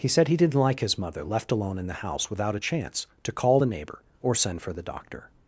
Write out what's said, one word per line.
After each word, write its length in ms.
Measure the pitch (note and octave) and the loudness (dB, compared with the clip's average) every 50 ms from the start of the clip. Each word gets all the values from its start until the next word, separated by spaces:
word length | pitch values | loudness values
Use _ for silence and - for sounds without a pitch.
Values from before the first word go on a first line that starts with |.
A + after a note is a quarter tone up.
He 60 | - | 2
said 220 | C3 - E3 E3 C3 | 4 4 4 6 6
he 60 | E3+ | 6
didn't 240 | E3 F3 D#3+ C3 C#3 | 4 4 4 4 4
like 200 | C3 C3+ C3 - | 4 4 2 0
his 180 | B2 G2+ - | 0 -2 -2
mother 260 | - F#2+ E2+ D#2+ D2+ D2 | -2 -4 -6 -6 -8 -6
left 280 | F2 G#2+ A2+ - - | -2 -2 -2 0 0
alone 260 | B2+ G#2+ G2+ G2 F#2+ | -2 -2 0 -4 -4
in 80 | F#2+ F2+ | -6 -6
the 80 | F#2 F2+ | -8 -8
house 380 | - - F#2+ D2 C#2+ - - | -8 -6 -6 -4 -4 -4 -6
without 240 | G#2 F#2+ G#2 G#2+ G#2 | -4 -4 -4 -2 -2
a 40 | |
chance 520 | G2+ - - E3 D#3+ G2+ - - - - _ _ _ _ | -4 -4 -2 -2 -4 -4 -4 -6 -8 -8 _ _ _ _
to 80 | - | -6
call 260 | - - - B2 C3 | -4 2 4 4 6
the 80 | C#3 C#3+ | 6 4
neighbor 380 | B2 G2+ D2+ D2+ - - - _ _ _ _ - | 2 0 -4 -8 -10 -14 -18 _ _ _ _ 0
or 100 | B2+ A#2 | 0 2
send 260 | - - G2+ E2+ F2 | 2 2 0 -2 -6
for 140 | - F#2+ E2 | -6 -8 -8
the 80 | E2+ | -8
doctor. 480 | D#2+ - - - - - - B1 - - _ _ _ | -8 -8 -10 -10 -12 -14 -16 -16 -16 -18 _ _ _